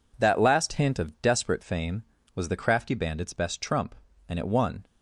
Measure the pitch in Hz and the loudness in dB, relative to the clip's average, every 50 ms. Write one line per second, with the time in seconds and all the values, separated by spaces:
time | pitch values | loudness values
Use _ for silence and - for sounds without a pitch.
0 | _ _ - - 110 107 98 92 107 127 135 156 - - - - 147 139 131 - | _ _ -4 2 2 4 4 6 4 4 4 4 0 -2 0 0 0 0 2 -2
1 | 85 - - _ - 117 123 - - - 87 - - - 95 85 82 85 90 110 | -4 -6 -6 _ 0 2 2 2 0 -2 -4 -4 -2 -6 -4 -4 -2 -4 -4 -6
2 | 113 _ _ _ _ _ _ 101 87 80 92 - - - 113 117 - - 135 98 | -8 _ _ _ _ _ _ -6 -4 -4 -4 -2 2 2 2 2 2 -4 -4 -2
3 | 87 80 78 80 87 - - - 87 82 - - - - 156 143 87 - - - | -2 -4 -4 -6 -6 -8 -4 -4 -4 -4 -4 -10 -6 -4 -2 -2 -2 -4 -10 -18
4 | _ _ _ _ _ - 87 85 - 95 104 127 120 87 - 101 - _ _ _ | _ _ _ _ _ -6 -6 -4 -2 0 0 0 0 0 -4 -10 -14 _ _ _